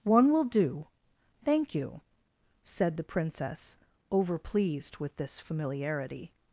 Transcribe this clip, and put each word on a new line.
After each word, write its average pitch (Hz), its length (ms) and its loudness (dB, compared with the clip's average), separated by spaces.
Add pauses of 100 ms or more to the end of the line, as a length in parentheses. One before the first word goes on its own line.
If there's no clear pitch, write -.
"One 240 280 8
will 311 140 4
do, 156 420 0 (560)
thank 302 320 2
you," - 260 -4 (600)
said 170 340 -2
the 180 60 -6
Princess, - 720 -6 (340)
overpleased 180 880 0
with 147 180 -6
this - 220 -8
familiarity. 139 960 -6 (200)